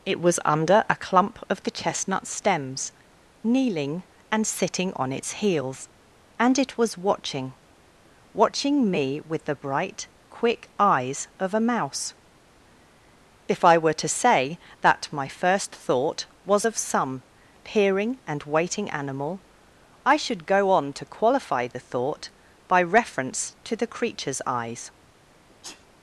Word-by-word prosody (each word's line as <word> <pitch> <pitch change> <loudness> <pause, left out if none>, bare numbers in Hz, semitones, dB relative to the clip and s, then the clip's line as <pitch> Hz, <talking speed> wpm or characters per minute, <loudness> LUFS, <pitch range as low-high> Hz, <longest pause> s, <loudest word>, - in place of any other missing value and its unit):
It 190 -2 -1
was 175 +1 +4
under 165 +8 +5
a - - +4
clump 185 +1 +2
of 200 - -2
the 235 - -3
chestnut 190 +2 -2
stems, 140 -10 -2 0.5
kneeling 195 - 0 0.3
and 220 0 +1
sitting 190 -1 -1
on 130 0 -3
its - - -5
heels, 145 -11 -2 0.5
and 250 +4 +5
it 275 -2 0
was 230 -4 +1
watching 140 -8 -3 0.8
watching 280 -7 +3
me 145 -3 -1
with 155 -1 -7
the 150 - -1
bright, 145 +7 -4 0.2
quick 235 -1 -1
eyes 135 -9 +3
of 190 +2 -3
a 220 - +3
mouse. 235 +1 -1 1.3
If 210 -3 -1
I 170 -1 +10
were 160 -2 +2
to 160 - -3
say 170 - +3 0.2
that - - +4
my 140 -3 -5
first 185 +5 0
thought - - -1 0.2
was 205 +3 +3
of 225 -1 0
some 130 - -1 0.4
peering 205 +4 +1
and 150 -3 -5
waiting 170 +7 -1
animal, 140 +5 -6 0.6
I 275 +3 +8
should 245 - -4
go 195 0 +4
on 150 -7 +3
to 145 - -11
qualify 220 - +1
the 125 +2 -12
thought 125 -1 -5 0.4
by 180 0 +6
reference 175 - +1
to 230 - -4
the 235 - -2
creature's 160 - -4
eyes. 115 -1 -5
180 Hz, 135 wpm, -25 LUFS, 145-215 Hz, 1.3 s, I